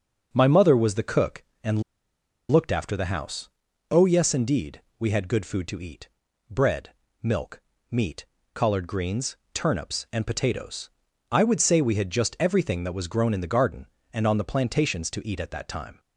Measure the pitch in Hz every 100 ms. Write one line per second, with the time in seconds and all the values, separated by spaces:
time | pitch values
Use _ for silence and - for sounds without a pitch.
0 | _ _ _ 120 131 165 185 127 110 101
1 | - - 95 - _ _ 110 107 - _
2 | _ _ _ _ - 151 - 85 - 95
3 | 87 87 69 - - _ _ _ _ 165
4 | 185 175 165 139 117 139 73 - _ _
5 | 113 107 92 113 92 98 87 90 87 -
6 | - _ _ _ _ 101 131 73 - _
7 | _ _ 117 98 65 - _ _ _ 120
8 | 95 - - _ _ - 113 101 87 98
9 | 90 107 131 - _ - 165 95 - -
10 | - 113 110 110 131 - - - - _
11 | _ _ _ 127 220 214 - 170 127 104
12 | 92 101 113 - 175 196 - 87 90 90
13 | 85 113 117 98 85 117 123 64 64 _
14 | _ 113 110 107 101 135 123 - 156 87
15 | 80 - 113 90 82 78 - 80 57 -
16 | _